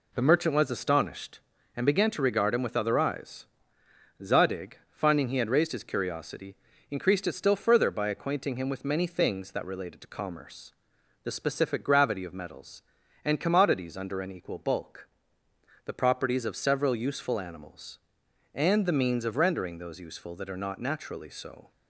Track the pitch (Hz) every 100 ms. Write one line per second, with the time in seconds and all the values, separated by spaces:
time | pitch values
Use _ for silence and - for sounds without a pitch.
0 | _ - 135 170 165 147 135 123 - 143
1 | 92 - - - _ _ _ - 127 147
2 | 220 - 131 107 104 120 123 123 107 123
3 | 151 85 - - - _ _ _ _ _
4 | _ _ 98 135 170 92 101 - _ _
5 | 151 151 127 131 110 135 160 107 - 104
6 | 92 82 - - 98 - _ _ _ 139
7 | - 202 180 - 202 196 - 233 110 92
8 | 104 101 - 143 143 123 135 135 135 151
9 | 180 - 147 95 92 98 90 92 90 80
10 | - - 98 82 - - - _ _ _
11 | _ _ 120 - 151 - 156 123 123 143
12 | 135 95 87 92 87 67 67 - _ _
13 | _ _ 143 151 165 175 190 104 85 90
14 | 95 95 95 92 - 90 - 113 - -
15 | - _ _ _ _ _ _ _ - -
16 | 127 127 127 127 113 - - 139 139 117
17 | 127 139 - 113 90 82 76 - - -
18 | _ _ _ _ _ 104 160 214 180 147
19 | 127 123 113 110 180 135 90 85 85 80
20 | 85 - 87 87 95 92 98 98 123 151
21 | - 80 76 - 76 - - _